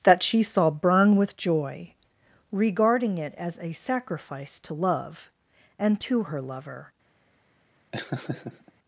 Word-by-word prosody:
That 180 -1 +8
she 225 - +5
saw 195 -7 +3
burn 185 +6 +5
with 200 0 +1
joy, 150 - -3 0.6
regarding 220 0 +2
it 150 -2 -8
as 175 -1 -8
a 170 -1 -7
sacrifice 165 - -6
to - - -9
love, 180 +4 -3 0.5
and 210 0 +1
to 240 -4 0
her 150 -4 -7
lover. 130 +1 -12
180 Hz, 115 wpm, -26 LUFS, 155-210 Hz, 0.6 s, That